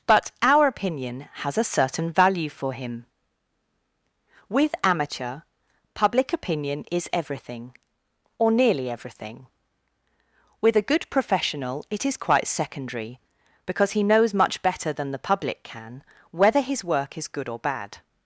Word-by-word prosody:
But - - +5
our 290 +4 +7
opinion 145 - -5 0.2
has 140 - -3
a 225 - +4
certain 165 - 0
value 185 -3 +4
for 135 -2 -5
him. 120 -2 -9 1.4
With 285 +8 +2
amateur, 145 -6 0 0.5
public 255 +8 +2
opinion 150 - -3
is 175 -1 -2
everything, 130 -6 -6 0.6
or 225 0 +4
nearly 225 - +3
everything. 120 0 -11 1.1
With 225 +1 +4
a 210 -1 +3
good 310 +4 +1
professional 150 - -1
it 210 +4 -4
is 275 -1 -1
quite - - +2
secondary, 125 -4 -5 0.5
because 195 +2 +1
he 210 0 +1
knows 220 +1 +5
much 190 -2 +2
better 180 -4 -1
than 145 -2 -6
the 135 - -8
public 195 0 -1
can, 115 +4 -14 0.3
whether 205 +11 +5
his 270 -4 -4
work 140 -5 -2
is 155 0 -5
good 140 -5 -7
or 115 0 -7
bad. 125 -6 -5
160 Hz, 140 wpm, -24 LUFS, 130-210 Hz, 1.4 s, our